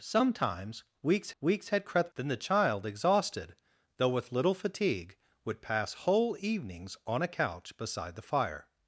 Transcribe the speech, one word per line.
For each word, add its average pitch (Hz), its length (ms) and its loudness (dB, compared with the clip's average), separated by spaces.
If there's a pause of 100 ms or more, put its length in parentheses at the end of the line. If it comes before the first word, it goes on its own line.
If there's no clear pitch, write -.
Sometimes 113 800 0 (200)
weeks 185 280 2 (100)
weeks 202 280 0
had 202 160 0
crept 175 300 2
then 135 120 -4
the 131 160 -2
child, 139 420 2
exhausted, 107 680 0 (400)
though 127 140 4
with 127 240 -2
little 139 200 4
fatigue, 143 640 -2 (300)
would 110 160 -4
pass 110 420 -4
whole 220 380 2
evenings 110 560 -6 (100)
on 117 140 0
a 170 120 -4
couch 90 440 -4
beside 87 400 -6
the - 120 -14
fire. 92 400 -2 (180)